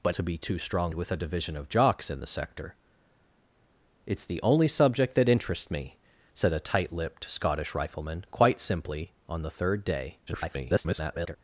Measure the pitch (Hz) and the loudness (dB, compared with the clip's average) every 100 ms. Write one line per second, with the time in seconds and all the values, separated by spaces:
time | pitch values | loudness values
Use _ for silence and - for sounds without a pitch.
0 | 90 85 87 82 - 90 - 92 87 80 | 0 0 -2 -4 -4 -4 -2 -2 -2 -2
1 | 87 85 80 87 85 76 71 110 131 - | -4 -4 -2 -4 -4 -6 0 4 4 4
2 | - 69 - - 71 - - - _ _ | -4 -6 -4 -6 -6 -10 -14 -14 _ _
3 | _ _ _ _ _ _ _ _ _ _ | _ _ _ _ _ _ _ _ _ _
4 | - 92 - 87 107 151 160 - 143 120 | -6 -6 -4 0 4 6 4 6 4 4
5 | 131 - 123 120 - 90 - 76 67 _ | 2 4 6 4 2 -4 -2 -6 -6 _
6 | _ _ _ - 95 78 - 98 90 85 | _ _ _ 0 2 2 0 0 0 -4
7 | 80 - - - 85 76 76 - 73 - | -6 -6 -10 -2 0 0 -2 -4 -4 -6
8 | 78 82 - - 123 - - 87 73 76 | -6 -8 -10 4 4 4 -2 -2 -2 -6
9 | 82 _ - 82 78 - 90 104 98 73 | -8 _ -8 -6 -6 -2 0 0 -2 -4
10 | 65 - - - 82 69 64 - 80 - | -6 -12 -10 -6 -6 -6 0 0 0 -2
11 | 76 78 85 - | -4 -6 -8 -8